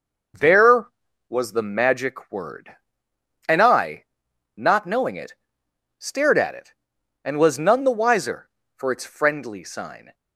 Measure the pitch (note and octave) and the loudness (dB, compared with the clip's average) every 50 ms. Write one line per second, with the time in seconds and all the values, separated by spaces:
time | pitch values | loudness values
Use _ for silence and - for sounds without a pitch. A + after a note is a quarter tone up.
0 | _ _ _ _ _ _ _ - C#3+ D#3 F#3 G3+ A3 A#3+ B3 A#3 - _ _ _ | _ _ _ _ _ _ _ 0 2 4 6 6 6 6 4 4 0 _ _ _
1 | _ _ _ _ _ _ A#2 B2 B2 G#2+ F#2+ A2+ G#2+ G#2 G2+ G#2+ A#2+ C3 C3 B2 | _ _ _ _ _ _ -4 -4 -4 -2 -4 -4 -4 -4 -4 0 0 0 0 0
2 | B2+ C3 _ - - _ G#2+ G2 E2+ D2 A#1+ G1+ _ - - _ _ _ _ _ | -4 -8 _ -10 -18 _ -12 -10 -10 -10 -14 -18 _ -20 -20 _ _ _ _ _
3 | _ _ _ _ _ _ _ _ _ - D#3+ E3 G#3 B3 A3 C3 F2 D#2 D2+ - | _ _ _ _ _ _ _ _ _ 0 2 4 4 4 4 2 0 -4 -10 -16
4 | _ _ _ _ _ _ _ _ _ _ _ G#2 A2+ D#3+ G3 G#3 G#3 F3+ G3+ B3+ | _ _ _ _ _ _ _ _ _ _ _ -2 0 0 0 0 -2 -4 -4 -4
5 | B3+ C#3+ G2 E2+ - - - _ _ _ _ _ _ _ _ _ _ _ _ _ | -4 -4 -6 -10 -14 -16 -20 _ _ _ _ _ _ _ _ _ _ _ _ _
6 | - - _ C4+ D4 D4+ A3+ C#3+ G2 D2 B1+ B1 _ _ _ _ _ _ _ _ | -16 -10 _ -2 0 2 2 2 0 -2 -6 -14 _ _ _ _ _ _ _ _
7 | _ _ _ _ _ C3 C#3+ D3 D#3+ D#3+ C3 C3 D#3 F#3 A3+ C4 C4+ C4 A#3+ G#3 | _ _ _ _ _ -8 0 2 2 2 2 2 2 2 2 2 2 -2 -2 0
8 | A3+ A#3+ A#3+ G3 C3 A#2 F2 - _ _ _ _ _ _ _ _ - C3 B2 - | 0 2 0 0 0 -6 -10 -10 _ _ _ _ _ _ _ _ -4 -4 -4 -6
9 | - - _ - D3+ D3 D3+ D3 A#2+ A#2+ G#2 F#2+ D#2+ - - A#2 F#2+ D2+ B1 A1+ | -8 -18 _ 0 0 0 0 -2 -12 -14 -14 -14 -16 -14 -14 -14 -14 -14 -16 -20
10 | A1+ - _ _ _ _ _ | -20 -20 _ _ _ _ _